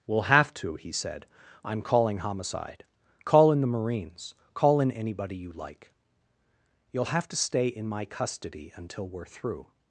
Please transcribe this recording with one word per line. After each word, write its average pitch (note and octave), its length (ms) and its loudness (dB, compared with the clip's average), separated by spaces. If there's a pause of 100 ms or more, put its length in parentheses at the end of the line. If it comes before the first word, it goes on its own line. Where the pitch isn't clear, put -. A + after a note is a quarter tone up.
"We'll A2 180 2
have C#3 320 6
to," E2 200 -6
he E2 160 -12
said. D#2 340 -8 (380)
"I'm G#2+ 180 -4
calling A2 380 2
Homicide." F2+ 680 -8 (400)
"Call D#3 260 8
in C#3+ 100 4
the C3 60 2
Marines. A2+ 680 -4 (180)
Call D3 260 6
in C3 120 2
anybody G2+ 440 -6
you F2+ 160 -10
like." D2+ 420 -14 (1000)
"You'll B2 140 -2
have E3 240 -2
to - 60 -12
stay B2+ 320 0
in A2 200 -4
my G#2+ 180 -4
custody - 680 -8
until F#2 320 -10
we're F2+ 180 -10
through." - 460 -8 (180)